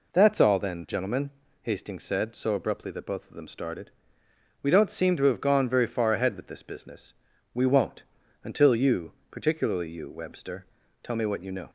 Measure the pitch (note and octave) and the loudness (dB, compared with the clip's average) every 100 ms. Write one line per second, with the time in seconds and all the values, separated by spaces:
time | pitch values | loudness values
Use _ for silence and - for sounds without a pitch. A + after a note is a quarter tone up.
0 | _ E3+ G#3 - A#2+ G2 G2 F2 E2+ G2 | _ 4 4 6 4 4 0 -4 -4 -4
1 | F#2+ B2+ C#3+ _ _ _ - G2+ - F2+ | -2 -4 -4 _ _ _ -6 -6 -6 -10
2 | - F#2+ A2 - A2+ G2+ G#2+ G2+ G2 F2 | -4 -2 -2 -4 -2 -2 -2 -4 -6 -8
3 | - G2 - E2 D#2 - E2+ E2+ - _ | -6 -8 -8 -14 -14 -8 -8 -8 -12 _
4 | _ _ _ _ _ _ C#3 F3+ G#3+ - | _ _ _ _ _ _ 2 4 4 2
5 | F#3 E3 C#3 A2 C#3 C#3 B2+ B2+ A#2 - | 0 4 2 2 2 2 2 0 0 0
6 | A2+ G#2 B2 F#2+ - D2+ - C#2+ - C#2+ | 0 2 0 -2 -12 -12 -10 -12 -12 -16
7 | - _ _ _ _ A#2+ C3 C3+ F#2 - | -18 _ _ _ _ 0 4 4 2 -6
8 | _ _ _ _ A2 G#2+ C#3+ A#2 C3+ G#2 | _ _ _ _ -10 4 4 6 2 0
9 | D#2+ _ _ - D3+ D#3+ B2 F#2 E2 E2 | -4 _ _ -4 -2 0 -2 -2 -4 -8
10 | C#2+ D#2 D#2+ - - F#2 - _ _ _ | -10 -10 -12 -10 -10 -10 -12 _ _ _
11 | - A2+ A2 F#2+ F#2 F#2+ E2 | -6 -4 -2 -4 -6 -8 -8